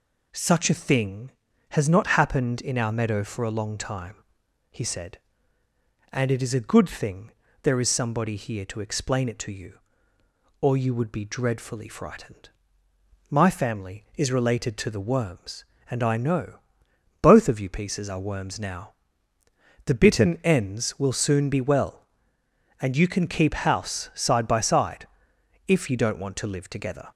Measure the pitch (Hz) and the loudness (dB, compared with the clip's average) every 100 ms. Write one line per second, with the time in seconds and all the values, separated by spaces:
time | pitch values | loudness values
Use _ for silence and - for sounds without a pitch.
0 | _ _ _ - - 170 - 170 - 131 | _ _ _ -8 2 2 2 -2 2 0
1 | 101 98 131 _ _ _ _ - 143 175 | 0 -8 -16 _ _ _ _ 0 4 4
2 | - - 147 139 120 120 147 123 110 113 | 4 2 2 0 -2 -4 -4 -2 -2 0
3 | 113 107 101 - 113 110 107 107 - 101 | 0 -2 -4 -4 -4 -2 -4 -6 -8 -8
4 | 90 - _ _ _ _ _ - 117 - | -10 -18 _ _ _ _ _ -8 -6 -6
5 | 85 - _ _ _ _ _ _ _ _ | -10 -16 _ _ _ _ _ _ _ _
6 | _ 131 135 131 127 131 110 226 185 - | _ -4 0 0 0 -2 6 6 6 -2
7 | 113 95 107 _ _ _ 151 127 120 - | -6 -8 -16 _ _ _ 0 2 0 0
8 | 120 117 110 104 - 107 95 110 98 - | -2 -4 -4 -6 -8 -8 -8 -10 -8 -8
9 | - 131 127 - - 98 85 - _ _ | -2 -2 -2 -6 -12 -12 -16 -20 _ _
10 | _ _ _ _ _ _ 143 135 127 120 | _ _ _ _ _ _ 0 2 0 -2
11 | 110 107 104 - 123 113 - 113 107 - | -4 -4 -8 -4 -2 -2 -8 -14 -14 -12
12 | 80 - - - - _ _ _ _ _ | -12 -12 -20 -20 -20 _ _ _ _ _
13 | _ _ _ 143 180 - 123 104 92 101 | _ _ _ 4 4 4 -2 -2 -8 -14
14 | _ - 135 127 120 120 123 104 120 104 | _ -4 0 2 2 0 -2 -6 -6 -6
15 | 98 131 101 87 - - - _ - 120 | -2 -2 -2 -10 -16 -18 -20 _ -10 -2
16 | 117 113 131 175 98 - _ _ _ _ | 0 0 0 -2 -4 -14 _ _ _ _
17 | _ _ 151 220 180 107 95 - 104 - | _ _ 10 10 8 -4 -6 -8 -8 -8
18 | 101 95 98 98 95 95 101 90 - _ | -8 -6 -6 -6 -8 -8 -10 -10 -14 _
19 | _ _ _ _ _ _ _ _ - 123 | _ _ _ _ _ _ _ _ -2 6
20 | 202 - 185 165 170 147 95 107 - - | 6 8 4 4 2 2 0 -6 -8 -2
21 | 139 120 - 143 143 139 127 143 87 - | -2 0 2 2 2 0 2 2 0 -6
22 | _ _ _ _ _ _ _ _ 135 131 | _ _ _ _ _ _ _ _ -2 2
23 | 180 196 175 - 156 - 160 107 - - | 2 2 -2 2 0 2 0 -2 -4 -10
24 | - - - 120 113 113 - 160 95 - | -10 -6 0 0 2 0 2 2 0 -8
25 | - _ _ _ _ _ - 190 - 123 | -20 _ _ _ _ _ 0 0 2 0
26 | 113 85 98 92 110 92 - 104 104 85 | 0 -2 -8 -6 -6 -8 -10 -10 -10 -10
27 | - | -16